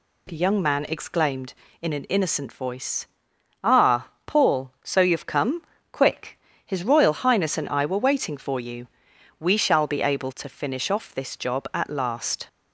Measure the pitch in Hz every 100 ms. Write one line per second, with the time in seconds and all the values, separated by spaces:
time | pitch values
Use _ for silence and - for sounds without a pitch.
0 | _ _ - 156 185 208 160 143 - 160
1 | - 170 151 131 127 - - _ - 147
2 | - 202 185 - 131 - 127 127 - -
3 | - _ _ _ _ _ 202 254 147 120
4 | - _ - 302 247 135 131 _ - 190
5 | 185 165 - 147 180 330 _ _ _ -
6 | 247 - - - _ _ _ 185 190 302
7 | 185 151 254 226 160 - 151 143 147 196
8 | 262 285 - 143 - 131 120 120 123 _
9 | _ _ - _ 165 214 - 160 151 147
10 | 139 139 135 - 135 - 139 131 - 208
11 | - - 131 - 127 127 - 170 - 147
12 | 123 117 - - - _ _